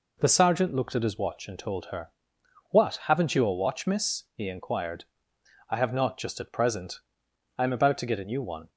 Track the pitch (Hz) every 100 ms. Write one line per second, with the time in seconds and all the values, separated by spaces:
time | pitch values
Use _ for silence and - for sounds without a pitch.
0 | _ _ 143 - 180 170 180 135 120 127
1 | 113 98 95 - - 92 - 95 - 90
2 | 82 _ _ _ _ _ _ 196 202 -
3 | - 156 165 139 110 92 101 - - 202
4 | - - _ - 98 92 - 110 85 87
5 | - _ _ _ _ _ - 113 120 127
6 | 131 - 101 - 117 - 120 104 92 -
7 | _ _ _ _ _ - 127 123 139 139
8 | 117 104 98 131 107 80 82